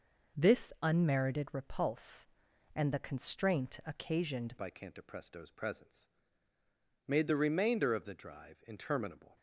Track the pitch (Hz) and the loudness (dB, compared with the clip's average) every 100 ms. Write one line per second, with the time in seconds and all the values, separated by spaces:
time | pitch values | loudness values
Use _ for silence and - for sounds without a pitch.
0 | _ _ _ 147 170 247 - - 160 165 | _ _ _ 4 6 6 2 -2 2 4
1 | 165 135 131 131 143 135 - - 151 117 | 4 4 2 -2 -4 -6 -6 0 0 -2
2 | - - - _ _ _ _ 160 147 139 | -12 -14 -18 _ _ _ _ 0 0 0
3 | - 135 - - 190 165 127 - - - | -4 -4 -2 0 2 2 -2 -8 -10 -10
4 | - 160 160 127 117 - 92 - 95 85 | -2 -2 0 -4 -6 -6 -10 -8 -14 -14
5 | - 92 - 87 78 - 110 - - - | -12 -14 -12 -16 -16 -6 -4 -4 -12 -20
6 | - _ _ _ _ _ _ _ _ _ | -20 _ _ _ _ _ _ _ _ _
7 | - 143 151 147 151 160 214 233 135 110 | 0 0 2 2 2 2 2 2 2 0
8 | - 92 92 73 78 - - 107 - 143 | -4 -14 -14 -16 -18 -20 -14 -14 -2 -2
9 | 101 76 - _ | -2 -8 -20 _